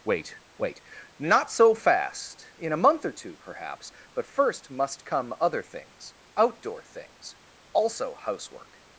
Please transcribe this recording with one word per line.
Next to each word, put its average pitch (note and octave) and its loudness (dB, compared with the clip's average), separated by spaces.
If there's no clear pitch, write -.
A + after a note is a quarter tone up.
"Wait, F#2+ -2
wait; - -4
not F3+ 2
so A3+ 8
fast! - 0
In D#3+ -6
a D#3 -2
month C#4+ 4
or D#3 -2
two, F#2+ -14
perhaps. - -12
But A#2+ -4
first - 0
must C3+ -4
come A#2+ -4
other D#3+ 2
things - -16
outdoor F#3+ -2
things. - -16
Also D#3+ 0
housework." - -10